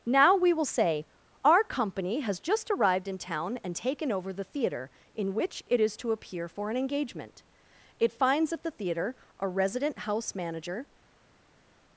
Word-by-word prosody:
Now 275 +9 +8
we 360 -2 +5
will 320 -2 +1
say 155 - +1 0.4
our 335 +9 +8
company 215 - -2
has 200 -8 -2
just 430 +5 0
arrived 190 - +3
in 190 -1 -4
town 180 +6 -4
and 180 -1 -5
taken 265 - -2
over 190 -1 -3
the 195 +1 -5
theatre 195 - -3 0.2
in 195 -3 -2
which 340 - -2
it 245 - +3
is 215 -1 +3
to 235 - -2
appear 180 -6 -5
for 205 +5 -5
an 240 - -1
engagement. 270 0 -4 0.6
It 465 0 +4
finds 285 +4 +3
at 330 - -5
the 330 - -3
theatre 195 - -3 0.2
a 195 - -2
resident 205 +9 0
house 210 +1 -3
manager 175 - -6
220 Hz, 170 wpm, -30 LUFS, 190-285 Hz, 0.6 s, Now